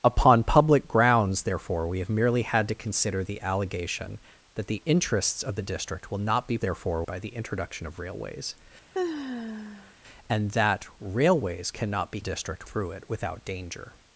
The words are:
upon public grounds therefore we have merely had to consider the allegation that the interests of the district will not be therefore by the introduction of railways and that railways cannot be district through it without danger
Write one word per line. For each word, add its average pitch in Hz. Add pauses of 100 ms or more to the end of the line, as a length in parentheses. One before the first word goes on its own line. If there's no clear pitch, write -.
upon 120
public 151
grounds 113
therefore 85
we 92
have 90
merely 120
had 110
to 113
consider 95
the 101
allegation 95 (360)
that 110
the 107
interests 151
of 107
the 101
district -
will 101
not 107
be 117
therefore 85
by 92
the 110
introduction 92
of 76
railways 53 (1700)
and 107
that 104 (140)
railways 104
cannot 101
be 101
district -
through 92
it -
without 98
danger 92 (180)